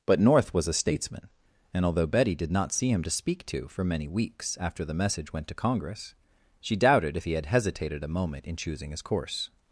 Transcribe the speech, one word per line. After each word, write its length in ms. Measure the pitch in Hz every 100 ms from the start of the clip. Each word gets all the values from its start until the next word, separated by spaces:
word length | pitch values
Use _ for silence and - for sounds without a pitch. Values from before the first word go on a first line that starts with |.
But 140 | - 90
North 340 | 107 147 -
was 140 | 90 82
a 60 |
statesman, 560 | 82 - 76 - - - _ _ _ _
and 120 | 92
although 220 | 90 85 80
Betty 280 | 113 123
did 160 | 82 82
not 200 | 95 92
see 180 | - 127
him 140 | 101
to 60 | 98
speak 360 | - - 180 -
to 200 | 67 -
for 160 | -
many 240 | 92 80 73
weeks 500 | 95 113 - - -
after 260 | 87 -
the 120 | 78
Message 380 | 80 98 - 76
went 160 | 80 78
to 60 |
Congress, 600 | - 117 123 76 107 - _ _ _ _ _
she 160 | - 107
doubted 400 | 123 135 78 82
if 100 |
he 80 | 85
had 140 | 80 76
hesitated 580 | 123 101 - 78 73
a 100 | 73
moment 320 | 87 87 69 76
in 100 | 82
choosing 360 | 85 73 71
his 100 | 76
course. 480 | - 101 - - - _ _